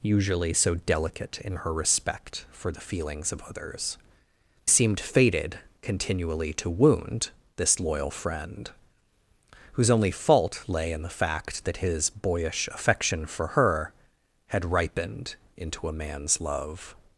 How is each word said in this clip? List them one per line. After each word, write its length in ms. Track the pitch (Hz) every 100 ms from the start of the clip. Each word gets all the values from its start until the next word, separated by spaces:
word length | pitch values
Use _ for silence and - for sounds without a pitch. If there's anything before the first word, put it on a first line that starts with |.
Usually 520 | 107 104 98 90 85
so 220 | 85 98
delicate 640 | 85 - 80 80 - - -
in 140 | - 92
her 160 | 82
respect 720 | 80 78 - - - - - -
for 200 | - 90
the 100 | -
feelings 500 | - 92 76 73 -
of 120 | - -
others, 500 | - - - - - _ _ _ _ _ _ -
seemed 340 | - 113 101
fated 580 | - 131 123 85 78 - - _
continually 720 | - 95 - 92 82 80 78
to 160 | 76 87
wound 600 | 85 147 120 - - - - _ -
this 240 | 87 -
loyal 300 | 82 76 71
friend, 600 | - 85 80 80 - - - _ _ _ _ _ _ _ - -
whose 180 | - 117
only 220 | 117 98
fault 520 | - - 147 85 - -
lay 240 | 85 82
in 100 | 80
the 80 | 82
fact 540 | - 82 78 - -
that 140 | - -
his 320 | 92 80 -
boyish 580 | 101 95 87 82 - -
affection 580 | - - - - 82 78
for 220 | - 82
her 440 | - 117 78 78 _ _ _ _ _ _
had 160 | 101
ripened 720 | 85 87 82 - 90 110 - - _ -
into 320 | 82 - 82
a 40 |
man's 480 | 78 76 71 73 -
love. 560 | 78 71 76 80 - - _